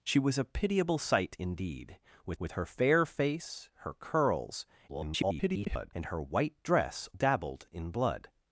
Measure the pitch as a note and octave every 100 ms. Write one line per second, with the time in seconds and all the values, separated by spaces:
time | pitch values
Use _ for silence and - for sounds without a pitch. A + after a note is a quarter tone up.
0 | - C#3+ C3+ C3 B2 - G3+ G3 F3 D#3+
1 | - G#2+ F#2 - F2+ E2+ F#2 C2 A#1+ -
2 | _ - - E2+ E2+ - F2 - C3 D#3+
3 | D#3+ - C#3+ D#3+ - - - _ D#2+ -
4 | - D#3+ C#3 D#2+ A1+ - - _ - C#2+
5 | D2+ D#2 F#2+ E2+ F#3+ F#3+ G2+ - F#2 F2
6 | - E2 C#2 E2 D3+ _ - E3+ B1+ -
7 | - - C3+ B2+ D#2+ C2 - F2 E2 A2
8 | B2+ A#1+ - _ _